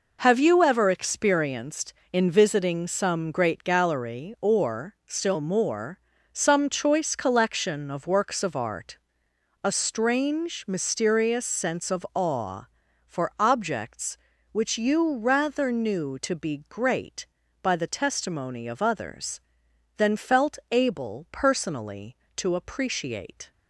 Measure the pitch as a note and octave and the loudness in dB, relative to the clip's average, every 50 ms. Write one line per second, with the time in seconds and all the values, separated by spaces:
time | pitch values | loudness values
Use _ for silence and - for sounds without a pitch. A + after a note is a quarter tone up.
0 | _ _ _ - - B3 A#3+ B3 C#4+ E4 F4 F4+ F4 D4 B3+ A#3 G#3+ F#3+ F#3 - | _ _ _ 2 4 4 6 6 6 6 8 8 8 6 6 4 4 4 2 0
1 | - - - - - G#3 F#3 E3 D3+ C#3+ C3 A#2 A#2 D3 - - - - _ _ | -2 -6 -4 0 2 2 2 2 2 -2 -4 -6 -8 -10 -10 -10 -12 -12 _ _
2 | _ _ - F3+ F#3 F3+ D#3 G#3+ G#3 G3+ - G#3 F3+ F3+ E3+ E3+ F3 F3 - - | _ _ 0 2 2 4 6 6 6 6 4 0 0 0 -2 -2 -4 -6 -4 -2
3 | G3+ F#3 E3+ E3 D#3+ D#3+ C#3+ - F3+ E3+ D3 _ _ F3+ F3+ F3+ F3+ F3 D#3 C3 | 0 0 0 -2 -4 -4 0 2 2 2 0 _ _ 0 2 2 2 2 0 -2
4 | A#2+ A#2 A#2 B2 D3 F#3+ A#3 _ - G3+ A3+ G#3 D#3+ A#2+ A2 A2 C#3 G3+ _ _ | -4 -6 -8 -10 -12 -14 -12 _ 2 2 2 4 2 0 -2 -6 -8 -12 _ _
5 | _ _ - - - G3 F#3 D#3+ D3 D#3 F#3 A3 G#3+ D#3 A2 G#2 G#2+ C3+ F3+ _ | _ _ -8 -4 -2 0 -2 0 -2 0 0 0 0 0 -2 -4 -8 -10 -10 _
6 | _ _ _ _ _ _ _ - - D4 C#4+ C#4+ C#4+ C4+ - - - D4 D4 D#4+ | _ _ _ _ _ _ _ 0 4 4 4 4 4 0 -2 0 2 2 2 2
7 | D4+ - - - - C#4 B3 A#3 A3 A3 - - - F#3+ D#3 D3 D3 C#3 C#3 C#3 | 2 -2 -6 0 0 2 4 4 2 2 0 -4 -4 -4 -4 -4 -6 -6 -8 -8
8 | - E3+ F#3 G3 G3+ - - - - F3+ D#3 C#3 A#2+ A2 G#2 E2 - - - _ | -2 0 0 0 0 0 -4 -4 -4 -2 -2 -2 -2 -2 -4 -8 -10 -16 -20 _
9 | _ _ _ _ _ _ _ _ _ _ _ _ - G3+ G3 - - - - A3+ | _ _ _ _ _ _ _ _ _ _ _ _ -2 -2 0 0 -4 -4 -2 0
10 | A3 A#3 A#3+ B3+ C4+ C#4+ D4+ D#4+ E4+ E4+ - - - - F#3 F3 - - - - | 0 2 2 2 0 0 -2 -2 -4 -6 -8 -10 -6 -6 -4 -4 -2 -4 -2 0
11 | A3+ G#3+ A3 A3 A3 A3+ A#3 A#3+ A#3+ - - - - E3+ E3 E3+ - - F#3+ F3+ | 2 2 4 2 2 2 0 -2 -4 -4 -4 -2 -2 -2 -4 -4 -4 -4 -4 -4
12 | - - _ F3+ F#3 E3 C#3+ A#2+ G#2+ F#2 F#2+ G2+ A#2+ _ _ _ _ _ _ _ | -4 -6 _ -2 0 0 0 -2 -4 -4 -8 -10 -14 _ _ _ _ _ _ _
13 | _ _ - - E3+ - _ - G#3 A3+ C#4 B3 F#3+ D#3+ C#3+ A2+ G#2+ - _ - | _ _ -4 -4 -4 -4 _ 0 2 2 2 2 0 -4 -4 -4 -4 -8 _ -10
14 | - - - _ _ _ _ _ _ _ - G#3 A3+ - - - A3 B3+ D4 E4 | -10 -10 -10 _ _ _ _ _ _ _ -4 -4 -2 -2 -2 -2 0 2 2 2
15 | E4 D#4+ D4 A#3 G#3 B3 C4+ C#4 D4+ D4+ - - C#4+ B3+ A#3+ A#3 A3+ A3 G3+ F3 | 2 0 0 0 2 2 2 2 2 -2 -2 -2 -2 0 0 0 0 0 0 -2
16 | D3+ C#3 C3+ C3+ - - F3+ D3+ - D#3+ D3 C#3+ D3+ _ - G#3 A#3+ C4 A3 C3+ | -2 -4 -4 -6 -4 -6 -6 -4 -4 -6 -6 -6 -8 _ -6 -2 0 0 0 0
17 | F#2 - _ - - _ _ _ _ _ _ _ - F#3+ F3+ E3 E3+ D#3+ - - | -4 -10 _ -18 -18 _ _ _ _ _ _ _ 0 0 2 2 0 -6 -2 -2
18 | C#4+ C#4+ - - - F#3+ E3+ D3 C3 C3 B2+ A#2 A#2 A#2 A#2 - G3+ A3+ A3+ - | -2 -2 -2 -2 -6 -4 -4 -4 -6 -6 -8 -8 -8 -8 -4 0 0 0 0 -2
19 | F#2+ D2+ - - - - - - _ _ _ _ _ _ _ _ _ _ _ - | -6 -12 -10 -10 -10 -10 -10 -12 _ _ _ _ _ _ _ _ _ _ _ 2
20 | G#3+ G#3 G#3+ G#3+ - - C4 B3+ C#4+ D4+ - - _ _ A#3 B3 B3+ B3+ F3 C#3 | 2 2 2 0 0 2 4 4 4 2 -2 -8 _ _ 0 2 2 2 0 -4
21 | C3 G#2+ G2+ C3 D#3+ _ - - - C4+ C4 - - G3 D3+ B2 G#2+ G#2 G2+ G2+ | -8 -8 -10 -12 -14 _ -8 0 2 2 2 2 -4 -6 -6 -6 -6 -8 -8 -10
22 | G2+ A2+ - _ _ _ _ - - F#3 F3 F3 _ - - - C4 A#3 - - | -12 -14 -18 _ _ _ _ -4 -2 -2 -2 -2 _ -8 -6 -4 -4 -4 -4 -6
23 | - C3+ A2+ G2+ F2 - _ _ - _ _ _ _ | -6 -6 -8 -8 -8 -12 _ _ -20 _ _ _ _